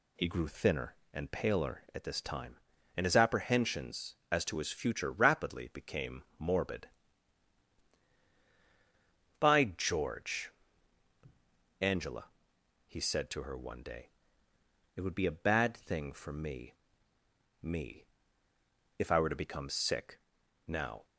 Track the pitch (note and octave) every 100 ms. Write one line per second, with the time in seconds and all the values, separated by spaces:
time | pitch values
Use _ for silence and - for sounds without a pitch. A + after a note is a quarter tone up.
0 | _ - F2+ F2 D#2 - G#2+ D2+ A#1+ -
1 | _ - C#2+ - A2 G2 C2+ - - -
2 | - - - C#2 - - _ _ _ -
3 | F#2 A2+ A2+ G#2 - B2 A2+ - B1 -
4 | - - _ E2+ - D#2+ D2 - A#2+ A2
5 | C#2+ D2+ B2+ - C#2+ C2 A#1+ C2+ - D#2
6 | B1+ C2 - _ E2 F2+ D2 A#1+ - _
7 | _ _ _ _ _ _ _ _ _ _
8 | _ _ _ _ _ _ _ _ _ _
9 | _ _ _ _ D3+ D3 A#2+ E2 - E2
10 | C2+ A1 - - - _ _ _ _ _
11 | _ _ - _ _ _ _ _ F#2+ F#2
12 | D2 A#1 - _ _ _ _ _ _ F2+
13 | - - C#2 D2+ C2+ C2 A#1+ A#1+ A#1+ A#1
14 | - _ _ _ _ _ _ _ _ -
15 | F#2 F2 F2+ D#2+ G2+ A2 A#2+ - - E2+
16 | C#2+ - - D2 D#2 C2 A#1+ _ _ _
17 | _ _ _ _ _ _ D#2+ E2+ B1 -
18 | - _ _ _ _ _ _ _ _ -
19 | - E2 D#2+ C#2+ D2+ D2+ C#2 - - -
20 | - - _ _ _ _ - D#2+ C2 A1
21 | -